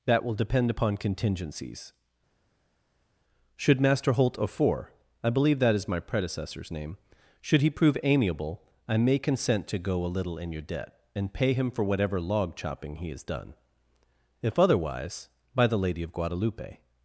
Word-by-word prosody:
"That 120 -2 +4
will 120 -1 -2
depend 120 +3 +1
upon 110 -3 0
contingencies. 95 -5 -4 1.6
Should 140 -2 +4
Master 135 0 +4
Holt 125 -1 +2
of - - -1
four - - 0 0.3
I 115 - +2
believe 140 +3 +4
that 120 -4 +5
is 105 0 -2
my 85 - -2
predecessor's - - -5
name 80 +3 -8 0.5
should 155 - +4
he 155 - +5
prove 150 -2 +4
amiable, 125 - +1 0.2
I 110 - 0
may 130 +5 +4
consent 125 -6 0
to 105 - -3
go 90 -1 -2
a - - -1
little 90 -2 -4
in 85 -1 -7
your 80 - -7
debt, 75 - -9 0.2
and 100 -1 -4
pay 135 -1 +2
him 130 -1 0
for 115 - -1
whatever 100 -1 0
log 90 -1 -1
chopping 75 -1 -8
he 85 -1 -8
has 65 - -11
done. - - -8 0.9
If - - -1
otherwise, - - +2 0.3
by 120 - +6
the 115 -2 +2
Lady 90 -3 -1
of 85 +1 -9
Guadalupe! 90 +6 -4
105 Hz, 170 wpm, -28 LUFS, 90-125 Hz, 1.6 s, by